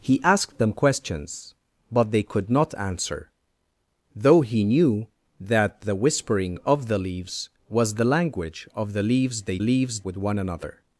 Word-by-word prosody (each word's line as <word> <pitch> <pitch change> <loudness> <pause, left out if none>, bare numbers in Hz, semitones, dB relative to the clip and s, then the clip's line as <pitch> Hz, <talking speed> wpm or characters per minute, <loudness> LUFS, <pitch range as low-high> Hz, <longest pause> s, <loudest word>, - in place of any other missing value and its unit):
He 130 0 +3
asked 190 +3 +3
them 110 -3 +2
questions; 135 - -2 0.4
but 120 -2 +3
they 105 -1 +2
could 105 0 -4
not 150 +4 +2
answer, 95 -7 -5 0.9
though 145 +10 +7
he 115 -6 0
knew 115 -1 +3 0.3
that 105 +1 +1
the 105 -1 -3
whispering 100 - 0
of 140 -3 +2
the 110 -2 0
leaves 90 -1 -7 0.2
was 115 -1 +1
the 115 +2 0
language 125 - -1
of 105 -1 -5
the 100 -1 -1
leaves 125 0 +1
they 95 -1 -5
leaves 125 -1 +1
with 95 0 -8
one 105 +1 -2
another. 90 -5 -7
110 Hz, 160 wpm, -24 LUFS, 100-130 Hz, 0.9 s, though